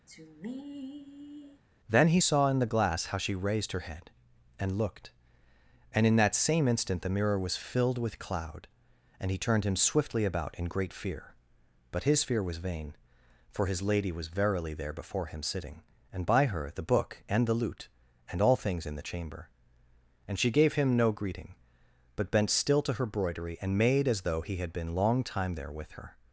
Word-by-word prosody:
Then 155 Hz, +2 st, +7 dB
he 180 Hz, +3 st, +5 dB
saw 145 Hz, -5 st, +5 dB
in 135 Hz, -1 st, +2 dB
the 125 Hz, -, +3 dB
glass 105 Hz, -6 st, +1 dB
how 100 Hz, -, -4 dB
she 100 Hz, +1 st, -2 dB
raised 100 Hz, +2 st, -2 dB
her 95 Hz, -, -3 dB
head, 80 Hz, 0 st, -13 dB, 0.5 s
and 95 Hz, +1 st, -3 dB
looked: 110 Hz, -4 st, -4 dB, 0.8 s
and 110 Hz, +1 st, +5 dB
in 110 Hz, 0 st, +6 dB
that 105 Hz, -2 st, +5 dB
same 155 Hz, -3 st, +4 dB
instant 105 Hz, -7 st, 0 dB
the 95 Hz, -, -3 dB
mirror 100 Hz, +1 st, +1 dB
was 90 Hz, -2 st, -2 dB
filled 125 Hz, 0 st, -1 dB
with 115 Hz, -3 st, -4 dB
cloud, 80 Hz, -5 st, -8 dB, 0.5 s
and 95 Hz, -, -4 dB
he 95 Hz, -, -2 dB
turned 110 Hz, -2 st, +1 dB
him 100 Hz, -2 st, 0 dB
swiftly 115 Hz, +1 st, +3 dB
about 85 Hz, -7 st, -3 dB
in 85 Hz, -, -4 dB
great 95 Hz, +1 st, -3 dB
fear. -, -, -8 dB, 0.6 s
But 90 Hz, -, -5 dB
his 145 Hz, +1 st, +5 dB
fear 120 Hz, -7 st, 0 dB
was 85 Hz, -3 st, -5 dB
vain, 80 Hz, -5 st, -7 dB, 0.6 s
for 100 Hz, +8 st, -1 dB
his 95 Hz, -1 st, -2 dB
lady 100 Hz, -1 st, 0 dB
was 85 Hz, -1 st, -7 dB
verily 90 Hz, -2 st, -1 dB
there 75 Hz, -1 st, -7 dB
before 85 Hz, -, -6 dB
him 75 Hz, 0 st, -11 dB
sitting, -, -, -5 dB, 0.3 s
and 90 Hz, -2 st, -6 dB
by 130 Hz, +6 st, +6 dB
her 80 Hz, -, -5 dB
the -, -, -8 dB
book -, -, 0 dB
and 115 Hz, +4 st, +2 dB
the 115 Hz, -, +2 dB
lute, 115 Hz, -1 st, -4 dB, 0.4 s
and 85 Hz, -, -4 dB
all 130 Hz, 0 st, +6 dB
things 90 Hz, -6 st, -4 dB
in 75 Hz, -, -7 dB
the 70 Hz, -, -9 dB
chamber. 85 Hz, -4 st, -9 dB, 0.8 s
And 100 Hz, -2 st, -5 dB
she 120 Hz, -, +3 dB
gave 150 Hz, +3 st, +5 dB
him 135 Hz, -4 st, +3 dB
no 115 Hz, -2 st, +5 dB
greeting, 95 Hz, -3 st, -8 dB, 0.6 s
but -, -, -4 dB
bent 105 Hz, -1 st, +3 dB
still 145 Hz, 0 st, +4 dB
to 140 Hz, -, -1 dB
her 130 Hz, +1 st, -2 dB
broidery 85 Hz, -5 st, -4 dB
and 95 Hz, +1 st, -1 dB
made 135 Hz, +5 st, +4 dB
as 115 Hz, -6 st, +1 dB
though 80 Hz, -2 st, -2 dB
he 95 Hz, +3 st, -6 dB
had 90 Hz, -2 st, -6 dB
been 85 Hz, -1 st, -5 dB
long 110 Hz, +7 st, +2 dB
time 95 Hz, -6 st, -4 dB
there 80 Hz, -, -9 dB
with 75 Hz, +1 st, -11 dB
her. -, -, -16 dB
100 Hz, 195 wpm, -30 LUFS, 85-115 Hz, 0.8 s, Then